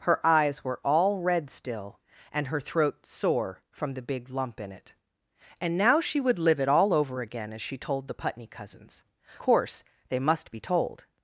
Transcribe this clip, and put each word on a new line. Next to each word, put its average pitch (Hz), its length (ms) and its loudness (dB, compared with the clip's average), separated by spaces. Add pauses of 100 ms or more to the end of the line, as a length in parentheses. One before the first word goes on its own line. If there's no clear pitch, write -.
Her - 240 0
eyes 151 380 4
were 127 200 -4
all 185 360 2
red 175 320 0
still, 107 480 -8 (320)
and 147 160 -4
her 147 120 -2
throat 147 460 0
sore 120 640 0
from 139 240 -6
the 127 80 -6
big 127 300 -6
lump 127 280 -4
in 98 120 -8
it. - 240 -18 (640)
And 170 180 -2
now 240 240 4
she 302 180 0
would 247 200 2
live 160 200 4
it 135 80 2
all 170 240 4
over 135 300 0
again 110 320 -8
as 110 80 -8
she - 160 -6
told 135 300 -4
the 135 80 -6
Putney - 320 -6
cousins. - 560 -14 (360)
Course - 440 2 (260)
they 127 100 -2
must 151 320 0
be 113 100 -10
told. - 440 -2 (180)